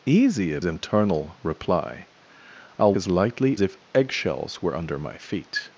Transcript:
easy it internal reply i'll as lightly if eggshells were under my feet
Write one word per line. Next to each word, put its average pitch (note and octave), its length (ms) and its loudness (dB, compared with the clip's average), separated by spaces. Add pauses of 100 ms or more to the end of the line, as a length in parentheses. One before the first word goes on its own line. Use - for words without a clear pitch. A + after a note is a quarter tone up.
easy D3+ 460 4
it D2 140 -4
internal E2 760 0
reply D#2+ 680 -2 (680)
i'll G#2 180 6
as F#2+ 140 -2
lightly A2+ 500 2
if G2 180 0 (160)
eggshells - 680 -2
were E2 140 -2
under D#2 220 -4
my D2 200 -8
feet - 600 -8